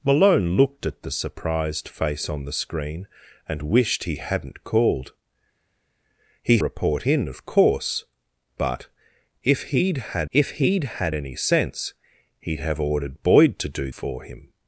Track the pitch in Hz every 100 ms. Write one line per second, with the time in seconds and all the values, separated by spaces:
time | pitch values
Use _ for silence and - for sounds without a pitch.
0 | 139 143 196 156 87 92 139 _ 80 -
1 | 78 - 76 - 82 80 80 76 - -
2 | 76 73 - 76 69 - - 80 73 80
3 | 98 - - _ - 78 76 117 117 -
4 | - 73 - 95 73 - - 110 117 71
5 | - _ _ _ _ _ _ _ _ _
6 | _ _ _ _ - 117 73 - 87 73
7 | - 151 76 64 - - 165 67 - -
8 | - _ _ _ _ - 67 62 - _
9 | _ _ _ _ - 139 - 127 185 147
10 | - - 78 135 135 - 151 196 135 -
11 | 85 76 69 65 - 165 78 - - _
12 | _ _ _ _ - 76 76 76 73 73
13 | 71 65 90 117 160 98 76 73 69 -
14 | 69 64 - 60 - _